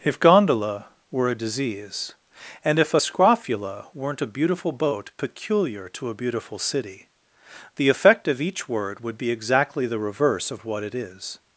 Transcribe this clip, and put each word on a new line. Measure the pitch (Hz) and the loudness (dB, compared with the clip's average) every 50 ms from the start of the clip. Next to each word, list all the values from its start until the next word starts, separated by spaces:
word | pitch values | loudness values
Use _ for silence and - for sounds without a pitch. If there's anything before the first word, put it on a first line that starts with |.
| - | -2
If | 156 131 - | -2 -2 6
gondola | - 165 180 202 208 175 131 110 104 107 101 101 - - _ _ _ _ | 6 8 8 8 6 4 2 0 0 -4 -6 -8 -12 -18 _ _ _ _
were | - 127 123 123 | -4 -2 0 0
a | 120 | -2
disease, | 110 113 110 107 131 139 117 101 101 104 98 - - - - - _ _ _ _ - - - - - - | -2 -4 -6 -4 -4 -4 -4 -6 -8 -12 -12 -10 -10 -10 -10 -14 _ _ _ _ -20 -20 -20 -20 -4 -2
and | 156 151 160 | 0 2 2
if | 156 - - | 2 4 2
a | 156 | 2
scrofula | - - - - 185 208 240 220 - - 117 101 101 98 98 104 - - _ | 2 0 2 4 6 6 6 4 0 -6 -6 -4 -4 -8 -10 -10 -14 -16 _
weren't | 143 131 143 143 - | -8 -6 -6 -4 -4
a | 143 | -6
beautiful | 113 101 127 151 175 185 175 - 175 | -6 -2 -2 0 0 -2 -2 -4 -6
boat | 135 123 156 147 120 101 98 - _ | -4 0 -2 -2 -2 -2 -8 -14 _
peculiar | - - 131 _ - - - 214 208 190 135 104 101 92 95 | -8 -8 -8 _ -14 -6 -2 -2 0 0 -2 -6 -10 -12 -14
to | - - 135 | -12 -8 -8
a | 120 113 | -8 -6
beautiful | 101 123 123 117 110 - - 110 | -4 -4 -4 -4 -4 -6 -8 -10
city, | 98 - - - 139 117 101 95 - - _ _ _ _ _ _ _ _ - - - - - _ | -8 -6 -4 -4 -4 -6 -6 -16 -20 -20 _ _ _ _ _ _ _ _ -20 -20 -20 -20 -16 _
the | - 143 135 | 2 4 4
effect | 131 - - 196 226 220 _ | 4 8 8 8 8 8 _
of | 160 139 123 | -4 -2 -2
each | 151 185 180 - - - | -4 -6 -6 -8 -8 -4
word | 123 107 101 98 101 107 | -4 -2 -2 -4 -6 -8
would | 113 117 110 | -8 -10 -8
be | 110 127 117 | -4 -2 -2
exactly | 117 113 110 110 131 131 143 - - 151 127 | -2 -2 0 2 2 2 2 2 -2 -4 -4
the | 117 117 107 | -2 -2 -2
reverse | 107 104 104 - 147 143 107 90 - - | -4 -4 0 2 2 2 2 0 -4 -8
of | 123 104 - | -10 -10 -8
what | 113 107 104 104 | -6 -6 -6 -6
it | 104 107 | -6 -6
is. | 123 113 92 92 95 - - - - _ _ _ | -8 -8 -10 -14 -14 -14 -14 -14 -16 _ _ _